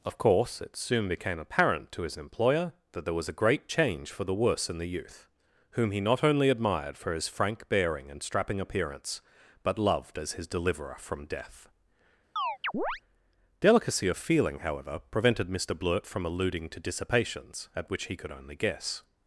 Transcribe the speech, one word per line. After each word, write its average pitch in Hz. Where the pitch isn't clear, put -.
Of -
course, 110
it -
soon 113
became 90
apparent 95
to -
his 80
employer 131
that 85
there 85
was 82
a 85
great 120
change 87
for -
the 95
worse 101
in 87
the 85
youth, -
whom 113
he 101
not 107
only 143
admired 95
for -
his 80
frank 104
bearing 80
and 71
strapping 98
appearance, 78
but 98
loved 95
as 76
his 85
deliverer 80
from 71
death. -
Delicacy 202
of 87
feeling, 92
however, 71
prevented 107
Mister 92
Blurt 87
from 90
alluding 85
to -
dissipations 87
at 90
which -
he -
could -
only 69
guess. -